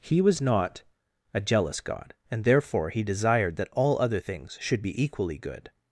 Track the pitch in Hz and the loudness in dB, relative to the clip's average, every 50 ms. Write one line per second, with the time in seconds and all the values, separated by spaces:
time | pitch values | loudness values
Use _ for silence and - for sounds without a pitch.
0 | _ - 156 170 190 208 185 151 135 131 117 98 90 90 - - _ _ _ _ | _ 2 2 4 4 4 2 2 2 2 2 2 2 0 -4 -12 _ _ _ _
1 | _ _ _ _ _ _ - 104 101 - 117 107 90 73 73 - - - - - | _ _ _ _ _ _ -4 -4 0 2 2 2 2 0 -4 -8 -6 -8 -8 -8
2 | - - - _ _ _ 120 113 107 120 127 143 - - - 98 78 80 - 113 | -10 -18 -20 _ _ _ -8 0 4 4 4 4 2 0 -2 -2 -2 -2 -4 -4
3 | 107 101 98 101 110 113 117 117 101 87 82 - 98 - - 127 131 143 139 - | -2 -2 -2 0 2 2 2 2 2 0 -2 -4 -8 -4 0 0 2 2 2 2
4 | 127 117 110 92 - - 98 78 64 - - - - - 131 104 - 98 - - | 0 0 0 -4 -4 -6 -10 -10 -12 -16 -16 -10 -2 -2 -2 -2 -2 -6 -2 -2
5 | 143 143 - - 101 85 78 69 - 76 64 - _ - _ _ _ _ | -2 -2 -2 -4 -4 -4 -4 -8 -10 -10 -12 -12 _ -20 _ _ _ _